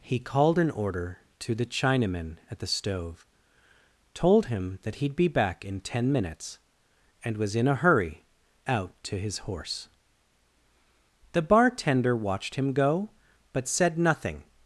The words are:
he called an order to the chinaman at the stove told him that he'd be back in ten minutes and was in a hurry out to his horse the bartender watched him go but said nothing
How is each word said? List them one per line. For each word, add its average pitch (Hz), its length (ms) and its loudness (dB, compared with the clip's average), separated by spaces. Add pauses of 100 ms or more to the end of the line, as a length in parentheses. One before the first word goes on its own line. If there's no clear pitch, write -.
he 127 180 -4
called 147 380 2
an 165 140 2
order 90 480 -4 (200)
to - 160 -4
the 120 100 -2
chinaman 95 720 0 (120)
at - 100 -12
the 101 80 -8
stove 87 580 -6 (880)
told 196 340 4
him 95 360 -4
that 107 120 -6
he'd 143 200 -4
be 175 120 4
back 113 360 0
in 98 160 -6
ten 120 320 -2
minutes 95 480 -4 (640)
and 113 140 -4
was 104 180 -2
in 117 120 2
a 143 80 4
hurry 120 500 2 (440)
out 104 240 -2 (120)
to 101 140 -6
his 101 200 -6
horse - 500 -10 (1400)
the 170 100 2
bartender 156 720 4
watched 101 400 -4
him 135 180 -2
go 147 380 0 (420)
but 131 140 -4
said 170 320 0
nothing 120 440 0 (240)